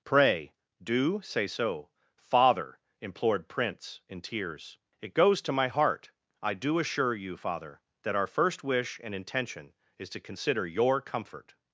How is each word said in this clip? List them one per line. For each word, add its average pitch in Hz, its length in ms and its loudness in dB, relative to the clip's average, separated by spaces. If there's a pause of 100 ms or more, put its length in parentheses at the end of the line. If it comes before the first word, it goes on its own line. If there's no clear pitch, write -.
"Pray 117 500 4 (280)
do 131 400 0
say 107 260 -2
so, 92 420 -4 (280)
father," 110 640 4 (220)
implored 104 460 0
Prince, - 600 -4
in 92 120 -10
tears. 87 560 -8 (240)
"It 95 120 -12
goes 190 300 4
to - 80 -2
my 135 160 2
heart. 131 440 0 (300)
I 104 120 -2
do 139 260 -2
assure 135 340 0
you, 95 240 -6
father, 80 460 -6 (220)
that 101 120 -2
our 98 120 2
first 170 360 0
wish 123 400 -2
and 107 100 -8
intention 95 600 -6 (240)
is 95 120 -12
to - 100 -10
consider 104 460 -4
your 120 360 2
comfort. - 540 -10 (180)